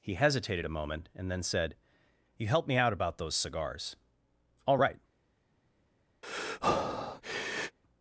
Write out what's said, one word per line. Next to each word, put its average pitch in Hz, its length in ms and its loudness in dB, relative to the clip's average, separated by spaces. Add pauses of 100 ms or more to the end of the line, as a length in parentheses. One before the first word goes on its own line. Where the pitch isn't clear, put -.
He 101 140 -4
hesitated 113 500 2
a 78 60 -2
moment 78 440 -4
and 92 160 -6
then 90 140 -2
said, 82 320 0 (600)
"You 107 120 -2
helped 160 200 2
me 131 80 4
out 123 160 6
about 87 240 0
those 80 180 -4
cigars." 78 600 -4 (680)
"All 139 100 8
right 170 240 4 (3000)